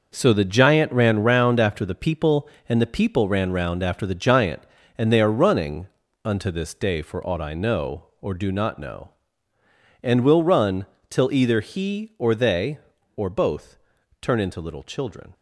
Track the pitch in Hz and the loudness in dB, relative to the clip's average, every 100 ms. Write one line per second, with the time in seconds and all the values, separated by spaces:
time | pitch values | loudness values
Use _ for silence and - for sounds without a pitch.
0 | _ - 131 104 95 104 135 156 151 123 | _ 0 4 4 2 4 6 4 2 2
1 | 117 107 110 123 123 120 107 - 92 92 | 4 4 2 2 2 2 0 0 -8 -4
2 | 160 156 160 147 - - - 117 117 - | -4 0 2 0 -2 -20 -2 0 0 0
3 | 226 131 101 98 92 90 87 90 92 90 | 0 0 0 0 0 -2 -2 -2 -4 -4
4 | 98 92 - 127 98 69 _ _ _ - | -6 -2 2 2 2 -4 _ _ _ -4
5 | 113 117 107 110 190 143 73 76 95 _ | 2 4 2 2 2 2 -2 -8 -12 _
6 | _ _ 110 101 101 85 78 - 101 82 | _ _ -6 -4 -4 -6 -8 -4 -4 -4
7 | - 92 - 85 76 80 110 101 67 76 | -6 -8 -6 -6 -6 -4 -4 -2 -4 -8
8 | _ _ 104 90 98 95 107 - 69 50 | _ _ -10 -6 -4 -2 -4 -6 -14 -14
9 | - _ _ _ _ _ _ _ _ _ | -18 _ _ _ _ _ _ _ _ _
10 | 123 123 127 165 165 170 104 92 98 _ | 0 2 4 4 4 2 2 -2 -8 _
11 | _ - 131 139 123 113 - 190 196 202 | _ 0 0 2 2 0 -2 -8 -6 -6
12 | 220 _ 120 113 120 87 120 147 _ _ | -10 _ -2 0 0 0 -4 -8 _ _
13 | _ - 98 113 135 73 - _ _ _ | _ -8 -6 -2 -2 -2 -12 _ _ _
14 | _ _ - 117 95 87 80 73 - - | _ _ -2 -2 -2 -6 -12 -12 -12 -10
15 | 127 - - - | -8 -10 -20 -20